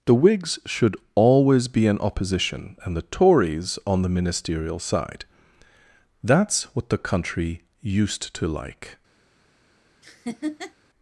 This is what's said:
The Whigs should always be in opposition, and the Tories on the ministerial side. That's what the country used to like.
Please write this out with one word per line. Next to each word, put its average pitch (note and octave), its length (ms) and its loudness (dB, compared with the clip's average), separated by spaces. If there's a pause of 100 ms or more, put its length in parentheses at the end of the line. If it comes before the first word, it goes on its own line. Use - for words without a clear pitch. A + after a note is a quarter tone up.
The B2 100 6
Whigs F3 500 2
should - 320 -2 (160)
always C3 540 4
be A2 180 2
in G2+ 140 2
opposition, - 840 -4
and F2 140 -6
the E2 60 -6
Tories F2+ 840 2
on F#2+ 160 0
the F#2 80 0
ministerial E2+ 720 -2
side. - 460 -6 (1000)
That's D#3 520 0
what - 140 -4
the G#2+ 80 0
country E2+ 640 -4 (200)
used G2+ 540 -4
to - 120 -4
like. - 500 -10 (2000)